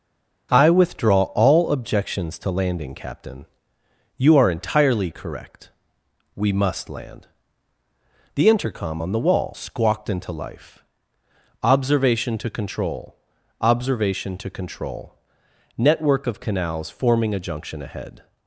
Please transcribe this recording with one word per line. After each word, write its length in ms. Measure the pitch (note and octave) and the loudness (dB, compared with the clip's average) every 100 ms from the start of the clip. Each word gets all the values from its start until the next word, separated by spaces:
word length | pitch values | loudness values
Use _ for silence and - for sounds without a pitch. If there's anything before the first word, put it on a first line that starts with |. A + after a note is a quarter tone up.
| _ _ _ _ _ | _ _ _ _ _
"I 200 | C3 D#3 | 4 6
withdraw 520 | F3 F3 - A2+ G2 F#2+ - | 6 2 2 4 4 2 4
all 340 | A#2+ D#3+ F3 | 4 4 2
objections 680 | C#3+ A2+ G#2+ - - E2 - | -2 0 -2 -2 -6 -6 -4
to 100 | G2 | -4
landing, 460 | F2+ F#2 F2 C#2 C2+ | 0 0 -2 -6 -10
Captain. 500 | C#2 A#1+ - C2 - _ _ _ _ _ _ _ | -12 -12 -14 -14 -16 _ _ _ _ _ _ _
You 180 | C3+ D#3 | 6 6
are 140 | G#2+ | 6
entirely 640 | E2 - D3+ C#3+ A2+ F2+ | 2 -2 2 2 2 -2
correct. 580 | - F2+ C2+ - _ - _ _ _ _ _ _ | -6 -10 -10 -12 _ -20 _ _ _ _ _ _
We 180 | - G#2 | -2 0
must 380 | G2 G2 - - | 2 0 -2 -10
land." 380 | C#2 A1+ A1 - _ _ _ _ _ _ _ _ _ _ | -12 -12 -18 -20 _ _ _ _ _ _ _ _ _ _
The 120 | - F#3+ | 2 4
intercom 560 | A3 A2+ - E2+ D#2+ | 4 -2 -4 -6 -4
on 100 | E2+ | -4
the 140 | G#2+ D3+ | -2 0
wall 300 | B2+ A1+ | 0 -2
squawked 560 | - - - A2 G#2 - | -10 -12 -2 0 0 -4
into 240 | F#2 - | -6 -6
life. 500 | D#2+ B1 - - _ _ _ _ _ _ _ _ _ | -8 -10 -12 -20 _ _ _ _ _ _ _ _ _
"Observation 760 | A#2 C#3 C3 C#3+ C3 A#2 - A2+ | 2 2 2 2 2 2 -2 -4
to 100 | A2+ | -4
Control. 640 | - G#2 - F2+ C2+ - _ _ _ _ _ | -6 -6 -2 -4 -4 -10 _ _ _ _ _
Observation 760 | A2+ A#2+ B2 A#2+ G2+ F#2+ G2 F#2 | 2 2 0 0 0 -2 -6 -8
to 100 | G2 | -8
Control. 640 | - F#2 - C#2+ A1 - _ _ _ _ _ _ - | -8 -10 -8 -8 -8 -14 _ _ _ _ _ _ 0
Network 500 | B2+ D#3+ D#3 C3+ C3 | 2 2 0 0 -2
of 140 | G#2 | -6
canals 480 | - G2 E2+ D#2+ D#2+ | -4 -2 -2 -4 -8
forming 440 | - B2 A#2 A2+ | -4 0 2 0
a 60 | G2+ | -4
junction 420 | F2+ D#2+ - D2+ | -6 -8 -8 -12
ahead." 420 | C#2 D2 - - _ _ | -10 -12 -14 -16 _ _